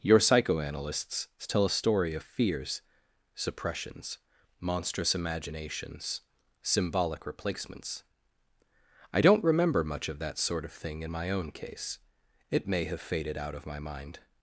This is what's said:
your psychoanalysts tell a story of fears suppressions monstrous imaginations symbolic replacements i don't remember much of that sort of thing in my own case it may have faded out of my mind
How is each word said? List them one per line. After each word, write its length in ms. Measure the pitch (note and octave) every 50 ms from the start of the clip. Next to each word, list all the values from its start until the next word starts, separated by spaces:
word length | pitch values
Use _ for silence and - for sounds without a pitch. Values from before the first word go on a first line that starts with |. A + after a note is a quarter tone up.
your 180 | - G2 A2 G#2+
psychoanalysts 1080 | - - B2+ B2 A#2 - F2 D#2+ D2 D2 D2 C#2+ C#2+ D2+ D2+ - - _ - - - _ _ _ -
tell 160 | - - G#2+ G2+
a 60 | F#2+
story 460 | - - - A2+ G#2+ G2 F2 E2 D#2
of 80 | D#2+ -
fears 580 | - - - A#2+ G2 E2 C#2 C2 - - - _ _ _ _ _ _ _ _ _ _ _
suppressions 800 | - - G2 - - - F2 E2 - - - - - - - - - _ _ _ _ _ _ _ _
monstrous 540 | F2 F2 F2+ F2 E2+ - - - F2 - -
imaginations 1080 | F#2 E2+ E2 E2 E2 - E2 D#2 D#2 D#2 D#2 - - - - - - - - - - _ _ _ _ _ _ _ _ -
symbolic 640 | - - G#2 F#2 F2 F2 F#2 F2+ E2 D#2+ - -
replacements 760 | - - - - G2+ - - - - - - - - - - _ _ _ _ _ _ _ _ _ _ _ _ _ _ _ _ _ _ _ - - - -
i 80 | G2
don't 220 | - F3 G#3+ G#3+ -
remember 400 | E3 D#3 E3 F3+ F3 C3 F2 D#2
much 260 | D2+ D2+ D2 - -
of 100 | D2+ D2
that 180 | D#2+ D2+ C#2+
sort 280 | - - - F2 D#2+ C#2+
of 60 | D2+
thing 320 | - - - E2 D#2 D#2 D#2+
in 80 | D#2+
my 220 | D#2+ E2 E2+ F2+
own 200 | G2 G2 E2+ D2+
case 480 | - - - - - - - - - - _ _ _ _ _ _ _ _ _ _
it 160 | - - -
may 180 | G2 G2 F2 E2
have 160 | D#2+ F2 D#2+
faded 360 | - - F2+ D#2+ D2+ D#2 D2+
out 180 | D2+ D2 D2+ D2
of 120 | D2 -
my 120 | D2+ D2 D2
mind 420 | D2+ D2+ D2 C#2 C#2 C2+ - - - _ _ _